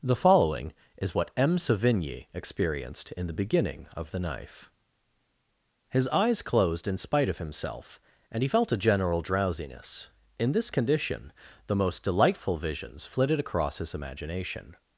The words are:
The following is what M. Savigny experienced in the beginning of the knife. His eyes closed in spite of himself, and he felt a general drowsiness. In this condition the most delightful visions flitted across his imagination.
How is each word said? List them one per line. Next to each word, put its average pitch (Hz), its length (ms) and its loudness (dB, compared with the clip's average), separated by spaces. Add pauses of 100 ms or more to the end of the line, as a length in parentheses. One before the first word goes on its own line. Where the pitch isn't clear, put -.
The 123 120 2
following 80 580 4 (240)
is - 160 -2
what 87 240 2
M. 151 200 4
Savigny 98 760 2
experienced 78 760 -4
in 90 160 -4
the 82 60 -4
beginning 101 520 0 (100)
of 82 140 -6
the 95 100 -4
knife. 73 520 -8 (1160)
His 131 180 2
eyes 214 340 0
closed 90 460 2
in 95 100 -2
spite 143 320 0
of 90 80 -4
himself, - 640 -8 (320)
and 117 100 -2
he 139 80 2
felt 226 240 2
a 123 60 2
general 92 460 2
drowsiness. 82 840 -2 (300)
In 123 140 2
this 226 180 0
condition 113 640 -2 (340)
the 104 80 0
most 95 300 2
delightful 101 520 2
visions 76 480 -6
flitted 139 360 0
across 76 380 -2
his 87 140 -6
imagination. 78 840 -8 (200)